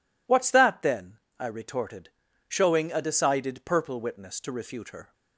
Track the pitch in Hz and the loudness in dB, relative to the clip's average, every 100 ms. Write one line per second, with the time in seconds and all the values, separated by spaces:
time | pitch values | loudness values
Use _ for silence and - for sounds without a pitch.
0 | _ _ - 262 - 254 254 - 151 113 | _ _ 2 2 6 6 6 4 0 0
1 | 92 104 _ _ 123 110 107 131 107 101 | -6 -20 _ _ -8 -8 -6 -6 -6 -10
2 | - _ _ _ _ - 185 160 160 151 | -18 _ _ _ _ 2 4 4 0 -4
3 | 156 - 147 139 131 127 - 170 160 123 | -2 0 2 2 -2 -8 0 0 0 -6
4 | 113 101 92 - - 123 104 123 101 85 | -6 -6 -14 -12 -8 -8 -8 -10 -12 -16
5 | - _ _ | -18 _ _